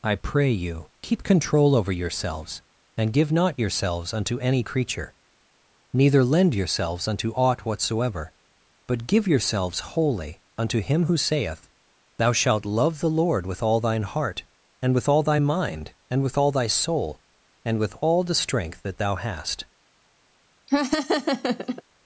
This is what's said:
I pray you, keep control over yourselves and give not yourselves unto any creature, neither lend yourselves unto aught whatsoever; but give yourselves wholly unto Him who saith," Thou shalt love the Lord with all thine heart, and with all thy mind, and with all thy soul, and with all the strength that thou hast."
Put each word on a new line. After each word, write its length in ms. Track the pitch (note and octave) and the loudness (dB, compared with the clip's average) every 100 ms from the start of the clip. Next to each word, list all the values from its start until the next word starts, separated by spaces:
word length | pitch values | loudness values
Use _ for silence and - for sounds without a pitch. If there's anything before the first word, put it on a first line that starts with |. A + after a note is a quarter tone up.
I 120 | A2 | -2
pray 340 | G2+ - C#3+ C#3 | -2 0 2 2
you, 400 | G#2 F2 E2 - _ | 0 -2 -6 -12 _
keep 180 | - - | -4 -4
control 540 | - F#3+ - D3+ C#3+ | 4 4 4 4 6
over 160 | C3 F#2+ | 4 2
yourselves 720 | F2+ F2 - F2+ D#2 - - _ _ _ - | -2 -4 -4 -6 -6 -10 -16 _ _ _ -2
and 160 | A2 | 0
give 180 | B2 D3+ | 2 2
not 280 | D#3+ F3+ C3 | 2 2 0
yourselves 560 | G#2 - G2 F2 F2 | -2 0 -2 -4 -4
unto 240 | A2 G2 B2 | -4 -4 -2
any 240 | B2 C3 | 0 0
creature, 520 | A#2 C3 A#2+ - G2+ _ _ _ _ _ _ _ _ | 0 -2 -2 -6 -8 _ _ _ _ _ _ _ _
neither 320 | B2 C#3 C#3 | 4 6 6
lend 300 | B2 D#3+ F#3 | 6 4 4
yourselves 520 | G#2 F2+ - E2+ F2 - | 2 -2 -2 -4 -4 -4
unto 260 | G#2 A2+ | -2 -4
aught 340 | A#2+ B2+ A#2+ A2+ | 0 0 0 -4
whatsoever; 640 | G#2 - A2 B2 F2+ F#2+ _ _ _ _ _ - | -4 -2 -2 -2 -4 -10 _ _ _ _ _ -4
but 200 | A#2+ A#2+ | -4 2
give 220 | A3 G3+ | 2 4
yourselves 520 | C#3 - G#2+ F2+ - | 2 2 -2 -2 -4
wholly 600 | - - D#3 G#2 D2+ - _ - | -6 0 0 0 -6 -12 _ -6
unto 220 | A2+ A2+ | -2 -2
Him 260 | G2+ D#3 | 0 0
who 140 | E3 E3+ | 2 0
saith," 500 | - D#3 F#2 D#2+ - _ _ _ _ - | 0 0 -2 -6 -14 _ _ _ _ 0
Thou 140 | A#2 | 2
shalt 340 | A#2+ C3 G#2+ | 2 2 0
love 360 | G#2 G#2+ D3 D#3 | 0 2 0 2
the 80 | E3 | 0
Lord 360 | D#3 E3+ A2+ F2 | 2 2 0 -2
with 160 | F2+ | -2
all 180 | A2+ A2+ | 0 2
thine 220 | A2+ A2+ | 2 -2
heart, 420 | G2+ D#3 B2 - - _ _ _ | -2 -4 -4 -6 -14 _ _ _
and 140 | B2+ | 0
with 140 | B2+ B2+ | 2 4
all 140 | D3 | 2
thy 160 | D3+ D3 | 4 2
mind, 560 | C#3+ E3+ C3 E2 D2+ _ _ | 2 0 -4 -6 -12 _ _
and 120 | C3 | -2
with 160 | C3+ - | 0 2
all 140 | C#3+ | 2
thy 160 | C#3 A#2 | 2 0
soul, 520 | - - D#3+ D#2+ D2+ _ _ _ _ | -2 -2 -2 -4 -8 _ _ _ _
and 160 | A#2 A2+ | -4 0
with 180 | G#2+ - | -2 0
all 220 | D#3+ E3+ | 0 0
the 120 | F3 E3+ | 0 -2
strength 460 | - B2 E2 - | 0 -2 -4 -8
that 140 | G2 F#2 | -10 -4
thou 180 | G2+ F#2 | -2 -2
hast." 500 | G#2+ F#2+ - - - _ _ _ _ _ _ _ _ _ _ C#4 C#4 D#4 - D4+ - C4 B3+ B3 - B3+ _ _ | -4 -6 -8 -10 -12 _ _ _ _ _ _ _ _ _ _ 0 0 -2 0 -2 0 -2 -2 -4 -6 -10 _ _